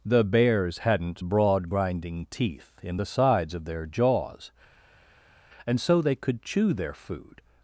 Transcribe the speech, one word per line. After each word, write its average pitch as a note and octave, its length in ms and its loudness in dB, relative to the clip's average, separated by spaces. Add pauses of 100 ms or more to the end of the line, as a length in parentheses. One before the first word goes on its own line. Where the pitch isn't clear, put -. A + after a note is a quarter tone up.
The A#2 200 4
bears G#2 560 2
hadn't F2 420 0
broad G2 500 2
grinding F2 600 -4
teeth - 560 -6
in F2+ 160 -6
the G2+ 80 -2
sides G2 500 0
of D#2+ 100 -8
their E2 220 -6
jaws, A2+ 640 -2 (1160)
and B2 140 0
so F3 200 4
they D3 160 0
could A#2+ 260 -4
chew G#3 300 0
their E2+ 220 -4
food. - 480 -14 (220)